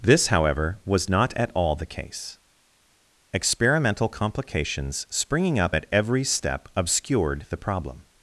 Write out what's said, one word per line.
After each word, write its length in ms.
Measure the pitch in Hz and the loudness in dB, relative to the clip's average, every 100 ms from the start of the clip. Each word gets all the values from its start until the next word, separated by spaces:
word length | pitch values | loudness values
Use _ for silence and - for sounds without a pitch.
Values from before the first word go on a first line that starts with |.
This, 240 | 120 156 - | 6 4 6
however, 520 | 87 78 69 78 98 | 2 2 2 -2 -4
was 260 | - 98 - | 0 0 2
not 220 | 95 123 - | 2 2 -2
at 140 | 117 | -4
all 220 | - 85 | 0 -2
the 100 | 76 | -2
case. 540 | 80 - 69 - - - _ _ _ _ _ _ _ _ _ | -6 -10 -12 -12 -14 -16 _ _ _ _ _ _ _ _ _
Experimental 760 | 95 - - 120 156 127 104 113 | -4 -2 2 4 4 2 2 -2
complications 960 | - 107 - - 82 73 - 67 - - | 0 -4 -4 -4 -4 -4 -4 -6 -6 -6
springing 480 | - - 156 185 127 | -6 -2 0 2 2
up 160 | 85 | 2
at 140 | 80 - | 0 2
every 320 | 101 107 131 | 0 2 0
step 460 | 135 - 78 65 - - | 0 -2 -2 -6 -4 -4
obscured 680 | 87 - - 131 78 69 - | -2 -2 0 0 2 -2 -6
the 80 | - | -8
problem. 460 | - 95 69 65 - _ | -4 -4 -6 -14 -20 _